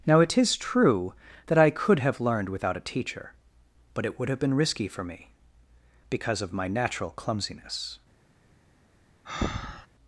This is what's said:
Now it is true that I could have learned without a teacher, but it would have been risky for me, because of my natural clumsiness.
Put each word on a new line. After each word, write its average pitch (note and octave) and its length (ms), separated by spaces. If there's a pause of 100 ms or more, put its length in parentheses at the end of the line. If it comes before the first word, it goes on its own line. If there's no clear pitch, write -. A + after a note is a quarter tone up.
Now D#3 140
it E3 180
is B3 200
true A2 560 (340)
that D#3+ 120
I D#3 100
could D#3 300
have B2+ 220
learned A2+ 280
without F#2+ 280
a - 100
teacher, - 460 (600)
but A2 120
it - 140
would B2 100
have C3+ 100
been C3+ 160
risky C#3+ 320
for G2 160
me, - 280 (800)
because A2+ 320
of F2+ 120
my F#2+ 140
natural G#2 420
clumsiness. - 880 (2000)